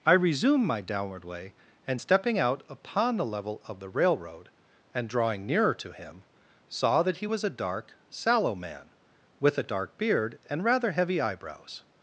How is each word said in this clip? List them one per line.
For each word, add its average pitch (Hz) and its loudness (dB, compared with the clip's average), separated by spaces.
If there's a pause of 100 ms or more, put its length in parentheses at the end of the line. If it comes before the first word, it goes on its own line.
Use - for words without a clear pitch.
I 160 8
resumed 185 4
my 117 0
downward 98 -4
way, 87 -10 (320)
and 131 -2
stepping 190 2
out 139 0
upon 226 -2
the 170 0
level 107 -4
of 98 -10
the 98 -10
railroad, 92 0 (440)
and 117 -4
drawing 113 0
nearer 165 2
to - -12
him, 85 -16 (440)
saw 131 2
that 170 0
he 208 -6
was 214 -4
a 196 -2
dark, 104 -6 (120)
sallow 208 0
man, 82 -12 (460)
with 143 4
a 127 -2
dark 98 -4
beard 131 -2
and 156 -4
rather 233 0
heavy 170 0
eyebrows. 90 -6 (200)